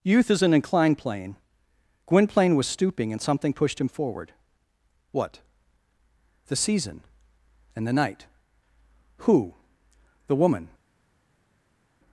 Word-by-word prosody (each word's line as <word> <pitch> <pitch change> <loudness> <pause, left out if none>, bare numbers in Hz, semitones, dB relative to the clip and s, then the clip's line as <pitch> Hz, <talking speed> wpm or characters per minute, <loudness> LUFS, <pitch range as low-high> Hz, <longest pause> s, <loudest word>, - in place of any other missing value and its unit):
Youth 215 +4 +4
is 200 -3 +3
an 180 -3 +5
inclined 155 0 +3
plane. 100 -4 -8 0.7
Gwynplaine 190 -1 +5
was 135 -3 +1
stooping, 170 - -2
and 110 - -7
something 145 -1 -1
pushed 150 +1 -2
him 130 - 0
forward. 130 -9 -7 0.8
What? - - -5 1.1
the 140 - -3
season, 210 +4 -1 0.7
and 110 - -5
the 120 - -3
night. 140 -7 -1 0.9
Who? - - +2 0.7
the 140 - +1
woman. 140 - +1
150 Hz, 110 wpm, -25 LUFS, 130-185 Hz, 1.1 s, an